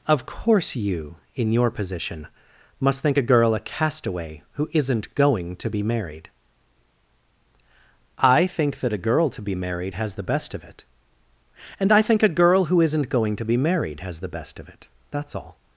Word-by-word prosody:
Of 155 -4 +3
course 215 -9 +1
you, 85 - -4 0.2
in 115 -5 -1
your 120 +1 +3
position, 90 -8 -6 0.5
must 135 0 +1
think 145 -2 +3
a - - +5
girl 115 -2 +4
a 110 - -1
castaway 90 - -4
who 150 +2 -3
isn't 130 -9 -1
going 100 -12 +1
to - - -4
be 105 -1 -3
married?" 100 -9 -4 1.9
"I 135 +8 +5
think 150 -6 -2
that 125 -4 -2
a 105 +2 -5
girl 150 +7 +3
to 110 - -11
be 100 -2 -4
married 90 0 -5
has 105 0 -4
the 100 - -7
best 90 - -2
of - - -8
it." - - -18 1.0
"And 195 +2 +2
I 210 +1 +8
think 220 0 +2
a 185 -6 +3
girl 180 +2 +6
who 175 +1 +3
isn't 155 -4 +2
going 110 -4 0
to 115 - -5
be 120 +2 +1
married 145 - -1
has 90 -4 -8
the - - -6
best - - -10
of - - -15
it; - - -22 0.2
that's 145 0 -6
all. - - -11
120 Hz, 185 wpm, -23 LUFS, 95-155 Hz, 1.9 s, I